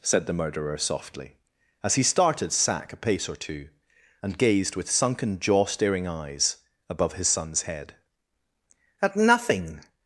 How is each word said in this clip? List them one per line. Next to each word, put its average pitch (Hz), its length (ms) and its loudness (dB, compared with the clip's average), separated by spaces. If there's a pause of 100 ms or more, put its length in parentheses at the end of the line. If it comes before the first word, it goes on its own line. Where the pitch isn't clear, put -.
said 90 240 2
the 90 80 -4
murderer 76 440 -4
softly, - 600 -6 (460)
as 101 120 0
he 131 80 4
started 151 480 2
sack - 400 -2
a - 60 -12
pace 101 320 0
or 76 60 -6
two, 73 340 -10 (520)
and 98 180 -4
gazed 101 380 2
with 90 160 -6
sunken 123 480 0
jaw 101 260 4
staring 98 420 0
eyes 76 500 -4 (320)
above 85 240 0
his 90 140 -4
son's 80 360 -2
head. 76 320 -10 (1040)
'At 196 160 0
nothing! 113 680 4 (220)